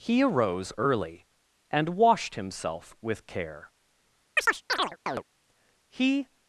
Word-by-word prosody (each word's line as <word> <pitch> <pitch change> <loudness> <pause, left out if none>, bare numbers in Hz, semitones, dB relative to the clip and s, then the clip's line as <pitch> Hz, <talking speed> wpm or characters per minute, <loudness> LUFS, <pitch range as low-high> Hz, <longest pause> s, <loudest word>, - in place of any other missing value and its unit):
He 240 +3 +4
arose 95 - +1
early 85 +2 0 0.5
and 160 +5 +1
washed 230 -3 +5
himself 95 -1 -7
with - - -5
care. 80 -3 -9 2.1
He 265 +1 +1
175 Hz, 85 wpm, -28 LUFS, -, 2.1 s, washed